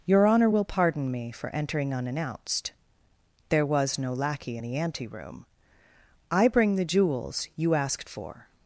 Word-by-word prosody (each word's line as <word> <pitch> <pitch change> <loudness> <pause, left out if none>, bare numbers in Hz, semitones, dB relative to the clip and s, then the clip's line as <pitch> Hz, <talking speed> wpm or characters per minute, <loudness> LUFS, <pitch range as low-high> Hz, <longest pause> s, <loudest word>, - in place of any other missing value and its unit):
Your 195 +2 +6
honor 225 +1 +6
will 215 -2 +3
pardon 165 -9 0
me 120 -1 -6
for 115 - -9
entering 145 -2 -3
unannounced, 130 +1 -4 0.8
there 150 -2 +3
was 140 -2 0
no 130 -1 -3
lackey 140 -2 -4
the 120 +4 -6
anteroom. 125 - -7 0.8
I 195 +8 +6
bring 225 -6 +3
the 185 -1 0
jewels 165 -8 0
you 165 +1 +1
asked 140 -3 -1
for." - - -13
150 Hz, 145 wpm, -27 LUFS, 130-185 Hz, 0.8 s, Your